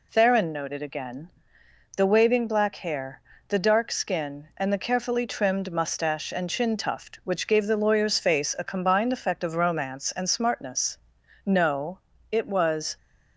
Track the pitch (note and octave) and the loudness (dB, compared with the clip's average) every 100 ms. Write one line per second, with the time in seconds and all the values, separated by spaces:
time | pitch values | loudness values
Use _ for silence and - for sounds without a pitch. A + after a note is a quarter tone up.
0 | _ A3 A#3 A#3+ E3+ D3+ C#3 C#3+ C#3+ C#3+ | _ 4 6 4 2 -4 -6 -6 -6 -8
1 | B2+ B2+ E3+ _ _ _ _ _ _ - | -8 -10 -14 _ _ _ _ _ _ 0
2 | G3 A3 A3+ A#3+ A3+ G#3+ G#3 - F3 C#3+ | 4 6 6 2 2 2 0 -2 -6 -4
3 | C3 C3+ _ - _ G3+ G#3 G#3+ A3+ - | -6 -12 _ -20 _ 0 4 4 2 -6
4 | - F3+ D3 C#3+ D3+ - G3 G3+ - B3 | -2 -2 -2 -8 -16 -4 -2 -2 0 -2
5 | A#3+ A#3+ A#3+ - G3 F#3+ F#3 E3+ D#3+ - | 0 -2 -2 0 0 0 -2 -2 -2 -2
6 | D#3+ D#3 - - F3+ - A#3 A3 - B2 | -2 -2 -4 -6 -4 0 0 0 -4 -6
7 | - - - F3+ - G#3+ G3+ G#3+ G#3+ G#3+ | -10 -12 -6 -4 2 2 2 0 2 2
8 | G#3+ - F#3 D3+ D3 - - F#3+ F#3 F#3+ | 2 0 2 0 0 -6 -6 -2 2 2
9 | A#3+ B3+ - F3 E3+ E3 F3 E3 C3+ C3+ | 0 -2 -4 -2 -2 0 0 0 -4 -6
10 | - - F#3 - A#3 B3 B2+ B2 - - | -6 -4 -4 0 0 -2 -6 -4 -6 -8
11 | _ _ _ - - F#3 E3 C#3 D3+ F#3 | _ _ _ -10 0 2 4 0 -4 -10
12 | _ _ _ A3 - G3 E3 D#3 D#3 - | _ _ _ -2 0 0 2 0 -6 -10
13 | _ _ _ | _ _ _